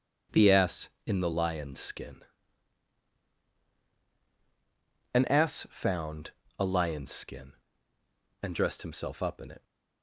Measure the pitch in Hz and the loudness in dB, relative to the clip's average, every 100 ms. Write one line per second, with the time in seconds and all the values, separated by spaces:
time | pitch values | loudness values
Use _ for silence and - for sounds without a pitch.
0 | _ _ _ 110 104 95 90 - - _ | _ _ _ 6 8 8 4 0 -8 _
1 | - 98 87 82 82 80 71 69 - - | -2 0 0 0 -2 -2 -8 -6 -6 -6
2 | 69 69 - _ _ _ _ _ _ _ | -12 -14 -20 _ _ _ _ _ _ _
3 | _ _ _ _ _ _ _ _ _ _ | _ _ _ _ _ _ _ _ _ _
4 | _ _ _ _ _ _ _ _ _ _ | _ _ _ _ _ _ _ _ _ _
5 | _ 123 131 143 156 - - - 107 90 | _ 0 4 2 2 -2 -6 -4 -2 -2
6 | 78 78 78 _ _ - 95 92 85 76 | -4 -8 -10 _ _ -4 0 2 0 -2
7 | 67 - - 67 65 - _ _ _ _ | -4 -6 -6 -10 -14 -20 _ _ _ _
8 | _ _ _ _ 92 87 90 - - - | _ _ _ _ -6 0 0 -2 -6 -4
9 | 73 - 90 - - - _ _ _ _ | -6 -4 -6 -6 -16 -16 _ _ _ _